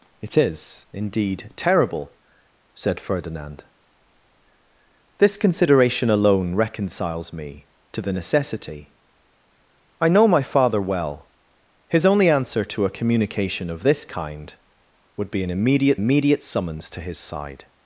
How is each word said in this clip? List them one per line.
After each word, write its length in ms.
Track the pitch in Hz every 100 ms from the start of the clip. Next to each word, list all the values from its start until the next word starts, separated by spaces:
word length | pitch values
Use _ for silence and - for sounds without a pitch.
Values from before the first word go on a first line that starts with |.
| _ _
'It 160 | 104 -
is, 500 | 120 80 - - -
indeed, 600 | 98 104 110 101 95 -
terrible,' 560 | - 170 190 117 82 71 _ _ _ _ _ _
said 260 | - 101 87
Ferdinand. 640 | - 92 82 80 73 71 _ _ _ _ _ _ _ _ _ _ _ _ _ _ _ _
'This 180 | 202 -
consideration 720 | 196 165 165 139 123 - 120
alone 460 | 107 104 98 90
reconciles 760 | 92 107 - 95 - 90 82 82
me 360 | 80 76 69 _ _ _
to 100 | -
the 120 | 98
necessity: 800 | 92 - 147 139 - - 76 73 _ _ _ _ _ _ _ _ _ _ _
I 100 | 165
know 180 | 185 220
my 140 | 160
father 400 | 131 143 127 104
well; 480 | 95 92 78 71 - _ _ _ _ _ _
his 160 | 165
only 260 | 185 202 185
answer 360 | 147 123 113
to 200 | 101 -
a 100 | 98
communication 760 | - 117 117 104 - 95 - 87
of 140 | 82
this 200 | 113 151
kind 520 | - - 78 76 76 - _ _ _ _ _ -
would 120 | 98
be 140 | 98
an 80 | 90
immediate 500 | 90 117 139 139
immediate 480 | 135 110 143 143 147
summons 480 | - 110 87 78 -
to 100 | -
his 200 | 85 87
side. 460 | - 78 71 67 - _